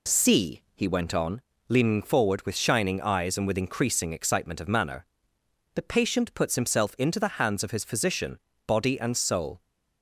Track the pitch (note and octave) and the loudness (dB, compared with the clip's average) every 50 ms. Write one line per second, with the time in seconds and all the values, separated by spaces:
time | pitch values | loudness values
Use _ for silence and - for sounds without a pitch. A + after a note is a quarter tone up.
0 | _ - - - - B3+ A3+ C#3 F#2 D2+ A#1 - _ _ _ - A2 F2+ F2 F2+ | _ 0 0 4 6 6 6 6 4 0 -8 -14 _ _ _ -2 0 0 2 0
1 | F2 E2 - F2 E2 E2 G2 B2 _ _ _ _ _ _ A#2 B2 A#2+ A2+ G#2+ G#2 | 0 0 0 0 0 0 -4 -6 _ _ _ _ _ _ 2 4 4 4 2 0
2 | - - - C#3 A2 G2 F#2+ G2 - G2+ F#2 - - - - A#2+ G2+ F#2+ F#2+ F#2+ | 0 2 2 4 4 4 2 0 -2 -6 -4 0 2 2 2 4 2 0 0 -2
3 | - G#2 G2 F#2 E2+ F#2 - G#2+ G2+ G2 F#2+ F#2+ F#2 F#2 - - D3 A2+ - - | 0 0 0 0 0 -2 -2 -2 0 0 0 -2 -2 -4 -2 -2 0 0 0 -2
4 | F2+ E2 E2 - - - A#2+ - - E2 E2 E2 E2+ F2 G#2+ A2+ F#2+ C#2+ C2 C2+ | -4 -4 -6 -6 -2 -2 -2 -2 -2 -6 -10 -8 -4 -2 0 0 0 -2 -6 -12
5 | - _ _ _ _ _ _ _ _ _ _ _ _ _ _ B3+ - _ - A#3+ | -14 _ _ _ _ _ _ _ _ _ _ _ _ _ _ -8 -6 _ 0 0
6 | A#3+ - - B3+ A#3+ - _ - D#3 - - C3 A#2+ - - A#2 G#2+ G2+ - - | 2 2 0 0 -2 -2 _ -4 -2 -2 0 -2 -2 0 0 0 0 -2 -2 -2
7 | C3 E3 - G#3+ A3+ G3+ - - C3 A2 G#2 G2 - G2+ - G#2 - - - G#2 | -2 -2 0 0 -2 -4 -2 -2 -2 -2 0 -2 -4 -4 -4 -6 -6 -4 -4 -2
8 | - F#3 - - - C2+ B1+ - _ _ _ _ _ - A2 A2 G#2 C3 C3 - | 0 -2 -2 -2 -6 -6 -8 -12 _ _ _ _ _ 0 0 2 2 0 0 0
9 | - A#2+ A#2+ - - - G#2+ F#2 D#2+ C2+ F2+ - _ _ _ _ _ _ _ _ | -2 -2 -2 -2 -2 0 0 -2 -2 -4 -8 -12 _ _ _ _ _ _ _ _